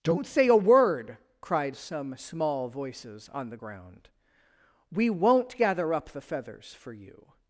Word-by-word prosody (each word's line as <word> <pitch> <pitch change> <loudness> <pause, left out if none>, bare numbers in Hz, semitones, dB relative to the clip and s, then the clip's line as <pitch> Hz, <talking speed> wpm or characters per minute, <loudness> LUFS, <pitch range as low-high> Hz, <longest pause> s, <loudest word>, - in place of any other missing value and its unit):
"Don't 165 - 0
say 270 -3 +3
a 240 - +8
word!" 235 +5 +4 0.2
cried 145 -6 -3
some 140 -5 -9
small 140 -3 -5
voices 120 -5 -12
on 135 -4 -9
the 120 - -15
ground. 100 -5 -18 0.8
"We 225 +6 +1
won't 245 +6 +2
gather 185 -9 0
up 155 - -4
the 140 - -13
feathers 140 - -11
for 120 - -17
you." 100 -3 -22
150 Hz, 150 wpm, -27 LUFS, -, 0.8 s, a